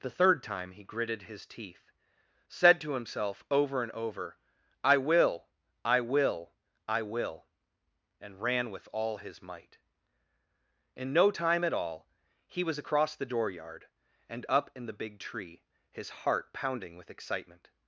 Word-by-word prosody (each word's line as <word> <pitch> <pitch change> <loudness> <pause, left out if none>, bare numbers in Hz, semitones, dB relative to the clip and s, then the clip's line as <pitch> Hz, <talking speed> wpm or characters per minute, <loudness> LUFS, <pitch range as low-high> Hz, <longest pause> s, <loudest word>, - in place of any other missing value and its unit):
The 130 - -5
third 185 +8 +5
time 90 -4 -6
he 100 +2 -17
gritted 115 +1 -4
his - - -12
teeth, - - -14 0.6
said 175 -1 +8
to 150 -2 -4
himself 105 -5 -4
over 140 -2 +2
and 115 - -5
over, 115 -2 -6 0.5
"I 140 0 +8
will! 140 - +3 0.4
I 125 - +5
will! 120 -9 0 0.3
I 110 +1 0
will!" 110 -6 -5 0.7
and 100 -1 -15
ran 120 -1 +1
with 95 - -12
all 110 0 -2
his - - -13
might. - - -15 1.2
In 130 +1 -6
no 190 +6 +7
time 170 -1 +2
at 170 - +1
all 80 -2 -4 0.4
he 180 - -3
was 160 -3 -2
across 150 +1 +1
the 135 - -5
dooryard 95 -9 -4 0.4
and 115 +1 -9
up 140 +2 +3
in 120 -1 -9
the 110 -2 -10
big 105 -2 -8
tree, 95 -6 -9 0.3
his - - -10
heart - - 0
pounding 125 -10 -5
with 90 - -18
excitement. - - -8
120 Hz, 155 wpm, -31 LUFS, 105-145 Hz, 1.2 s, said